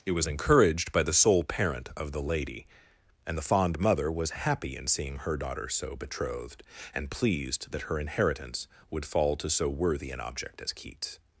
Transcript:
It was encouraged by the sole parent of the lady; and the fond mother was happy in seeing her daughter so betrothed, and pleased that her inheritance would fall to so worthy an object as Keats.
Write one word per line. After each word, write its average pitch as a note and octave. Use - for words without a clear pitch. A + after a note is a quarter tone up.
It F#2+
was E2+
encouraged E2+
by E2+
the E2+
sole F#2
parent C#2
of D2+
the C#2+
lady; C#2+
and D#2+
the D#2
fond F2+
mother D#2+
was E2
happy D#2
in C2
seeing C#2
her D#2
daughter C2+
so -
betrothed, -
and C#2+
pleased D2
that C#2+
her D#2
inheritance D2
would D#2
fall D2
to -
so D#2
worthy C#2+
an B1+
object A#1+
as -
Keats. -